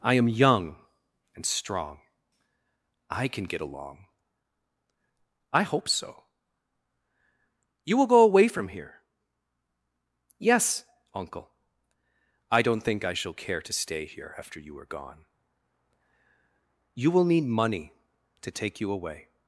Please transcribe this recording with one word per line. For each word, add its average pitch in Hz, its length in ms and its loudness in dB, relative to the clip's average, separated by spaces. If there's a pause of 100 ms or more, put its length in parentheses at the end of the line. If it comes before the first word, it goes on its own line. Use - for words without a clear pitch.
"I 127 140 2
am 120 120 4
young 113 580 2 (500)
and - 100 -14
strong. 78 560 -6 (1080)
I 123 180 -4
can 107 180 -6
get 87 160 -8
along." 71 460 -12 (1400)
"I 165 120 2
hope - 260 -4
so. - 360 -4 (1600)
You 214 140 0
will 269 100 4
go 240 140 8
away 208 260 8
from 107 240 -4
here?" 90 320 -16 (1400)
"Yes, - 480 0 (280)
uncle. 95 380 -10 (1000)
I 117 100 4
don't 113 200 0
think 104 240 -2
I 90 80 -4
shall 87 200 -8
care 85 280 -6
to - 120 -12
stay 78 320 -6
here - 320 -16
after - 220 -16
you 73 200 -16
are 69 60 -18
gone." 73 400 -14 (1700)
"You 131 160 2
will 180 140 4
need 170 200 2
money 110 480 -2 (480)
to 95 100 -10
take - 300 -8
you 101 100 -4
away." 85 380 -8 (180)